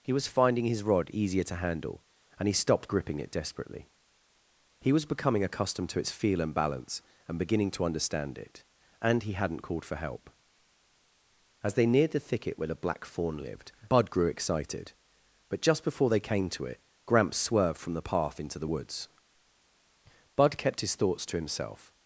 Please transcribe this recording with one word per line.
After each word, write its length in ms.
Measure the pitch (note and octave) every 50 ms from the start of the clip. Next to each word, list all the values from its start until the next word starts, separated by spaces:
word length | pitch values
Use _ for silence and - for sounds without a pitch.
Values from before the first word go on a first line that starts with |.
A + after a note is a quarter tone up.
| _
He 100 | - B2+
was 140 | C#3 C3+
finding 380 | - - C3 B2+ B2+ A#2+ A#2+ A#2
his 180 | A#2 A#2 G#2+ G2+
rod 260 | G#2+ G2+ F2+ E2 -
easier 320 | - G#2+ G#2 F#2+ F#2 F#2+ F2
to 120 | - F2+
handle 480 | F2 F#2 F2 E2 D#2 C2+ - G1+ G1+ _ _ _ _ _ _ - -
and 80 | G2
he 60 | G#2 G2
stopped 360 | - - - A#2+ - -
gripping 320 | - G2+ F#2+ - - D2 D2
it 120 | B1 -
desperately. 580 | - E2+ D#2+ - - - - - - - - _ _ _ _ _ _ _ _ _ _ _ _ _ _ _ _ _ _ _
He 140 | - C3 C#3
was 100 | D#3+ D3+
becoming 400 | - - - - - A2+ G#2 G2
accustomed 460 | F2+ - - G2+ - - - F#2 E2+
to 100 | - F2+
its 120 | - -
feel 280 | - - - G#2+ F#2+ E2+
and 140 | D#2+ D#2 C#2+
balance, 480 | - D#2 D2+ C#2 B1+ B1 - - - _ _ _ _ _
and 100 | - E2+
beginning 320 | E2 F2+ D#2 A2+ G#2+ G#2 F#2+
to 120 | - - F2+
understand 540 | E2 D#2+ D#2 - - - D#2+ D2 C#2 B1
it. 260 | A#1+ G#1 - _ - _ _ _ _ _ _ _ _
And 220 | - A2+ A#2 A#2 G2+
he 100 | G#2+ F#2+
hadn't 280 | F2+ G2+ F2 E2 -
called 220 | - - F2+ D#2+ -
for 120 | - -
help. 340 | D#2 E2 C#2+ A#1+ - _ - _ _ _ _ _ _ _ _ _ _ _ _ _ _ _ _ _ _ _ _ _ _ _ _ _ _
As 120 | - G#2 G2
they 120 | - A#2
neared 260 | A#2 A#2+ C3+ D#3 D#3
the 80 | - D3
thicket 380 | - - B2+ A2 - - -
where 120 | - D#2+ D#2+
the 60 | D#2+
black 280 | - - F2 - - -
fawn 340 | - - - E2+ E2 D#2
lived, 360 | D2 C#2 A#1+ G#1 - - - - _ - -
Bud 200 | C3 B2 G#2+ -
grew 180 | - F#2 E2+
excited. 680 | E2 - - - - F2 D#2 C#2+ - - - - - - _ _ _ _ _ _ _ _ _ _ _
But 100 | - -
just 240 | - D#3+ D#3 - -
before 240 | D#3+ - - C#3+
they 120 | A#2+ A2+ G#2
came 280 | - - A2+ G2+ F#2+ F2
to 140 | - - C#2
it, 160 | B1+ A#1+ _ _ _ _ _ _
Gramps 300 | - A#2 A2+ G#2 D#2+ -
swerved 420 | - - - A#2 G#2 F#2+ E2+ D#2
from 160 | - - F2 E2
the 80 | E2
path 380 | - - G2+ F2 D#2 D2 - -
into 180 | D#2 D2 -
the 100 | D2+ D#2
woods. 440 | D#2 D#2+ C#2+ A#1 - - - - _ _ _ _ _ _ _ _ _ _ _ _ _ _ _ _ _ _ _ _ - _ _ _ _ _
Bud 240 | - C#3 D3+ - -
kept 220 | - E3+ - -
his 140 | - G2+ -
thoughts 300 | - G#2+ F#2+ F2 - -
to 120 | - -
himself. 540 | E2+ D#2+ D2 - - C#2 G#1+ G#1 - - - _ _ _